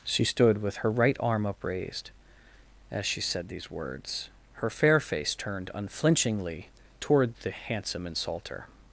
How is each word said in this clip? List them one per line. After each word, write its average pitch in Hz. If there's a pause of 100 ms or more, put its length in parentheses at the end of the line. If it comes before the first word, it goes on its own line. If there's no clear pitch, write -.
She -
stood 110
with 101
her 110
right 120
arm 113
upraised 92 (800)
as 101
she -
said 90
these 90
words, 73 (260)
her 113
fair 151
face -
turned 98
unflinchingly 101 (300)
toward 131
the 98
handsome 90
insulter. - (280)